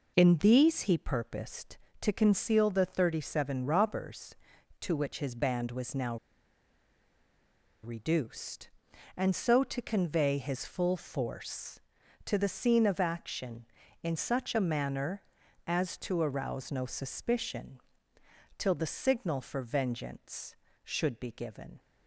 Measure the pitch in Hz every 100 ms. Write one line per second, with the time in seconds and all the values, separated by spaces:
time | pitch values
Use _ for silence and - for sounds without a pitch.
0 | _ - 180 170 208 247 320 - - 170
1 | - 120 113 - 107 - - - - -
2 | - - 214 196 - 214 214 190 185 -
3 | 180 160 - 160 143 131 127 165 220 110
4 | 98 - - - - - _ - - 151
5 | 143 - 139 120 135 123 120 123 127 139
6 | 123 117 _ _ _ _ _ _ _ _
7 | _ _ _ _ _ _ _ _ 117 117
8 | 151 165 113 - - - - - _ -
9 | - - 190 185 - 247 269 - - 208
10 | 175 160 143 143 127 - - - 180 180
11 | - 147 120 120 - - - - _ _
12 | _ _ - 196 196 - 247 233 220 185
13 | 170 165 - - 123 117 113 _ - _
14 | 123 160 - 247 - 226 180 151 143 135
15 | 147 202 _ _ _ _ - 175 185 -
16 | - 175 151 135 127 127 - 135 127 -
17 | 135 - - 240 - 117 123 131 _ _
18 | _ _ - - - - 202 156 156 -
19 | - 254 180 135 - 139 120 139 127 120
20 | 120 - - - - - _ _ - -
21 | 151 120 123 - 117 - - - _ _